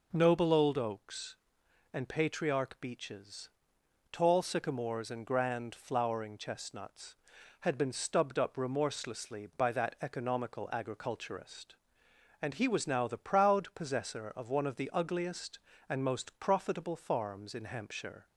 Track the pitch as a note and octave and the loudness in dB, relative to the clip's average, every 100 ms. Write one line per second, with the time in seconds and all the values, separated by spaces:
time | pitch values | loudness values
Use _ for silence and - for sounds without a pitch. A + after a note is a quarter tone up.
0 | _ D#3+ E3 E3+ E3+ D#3 D3 C#3 A2+ G2 | _ 6 8 8 6 6 6 4 -2 -4
1 | - - - - _ _ _ _ _ - | -10 -12 -12 -14 _ _ _ _ _ -6
2 | B2 D3+ D#3 - D#3+ C3+ B2+ - C3 A#2+ | -4 0 0 0 0 0 -2 -6 -10 -8
3 | - G#2 G2+ - - _ _ _ _ _ | -12 -12 -14 -16 -18 _ _ _ _ _
4 | _ - E3+ F3+ - E3+ D#3+ B2+ A#2 A2+ | _ 4 6 6 2 -2 -2 -2 -2 -2
5 | A2 A#2 A2 B2+ B2+ A#2+ A#2+ - - B2+ | -4 -8 0 2 2 -2 -6 -12 -2 0
6 | A#2+ A2+ G#2+ G#2+ - A2 - G#2 G2 - | 2 0 -4 -8 -8 -8 -8 -10 -12 -14
7 | - - _ - - _ F3+ C3 C3+ - | -20 -20 _ -20 -20 _ -2 0 -2 -2
8 | - F3 C#3+ C3 B2+ - B2+ C3 D3 - | 0 2 2 0 -2 0 -2 0 0 -2
9 | - A2 - G#2+ G#2 - B2 A#2+ A#2 - | -8 -10 -10 -10 -12 0 2 2 -2 -4
10 | C#3 C#3 B2 B2 A#2+ - G#2 A#2 A2 G#2+ | -8 -4 -2 -2 -2 -8 -4 -4 -6 -6
11 | B2+ G#2+ - G2 - - - - _ _ | -6 -6 -8 -10 -10 -18 -18 -20 _ _
12 | _ _ _ _ D3 - B3+ F#3 - C3 | _ _ _ _ -6 0 2 2 2 0
13 | A#2+ - - G3 G3+ G3+ F3+ - D3+ C3 | 0 -4 2 6 6 6 0 -10 -2 -2
14 | G2+ A#2+ G#2+ - A2+ C#3+ C#3+ B2+ C3+ F3+ | -2 -8 -8 -8 0 0 0 -2 -2 -2
15 | E3 F3 F3 E3+ - - _ - _ C3+ | 0 -2 -2 -6 -12 -16 _ -20 _ 0
16 | C3 B2+ - _ - F#3+ - F3 E3 E3 | 0 0 -4 _ 2 4 2 -4 -4 -6
17 | - C3+ G#2 G2 G#2 A#2+ G#2+ A#2 G#2 - | -2 0 0 -6 -10 -10 -8 -8 -8 -8
18 | G#2 - _ | -8 -12 _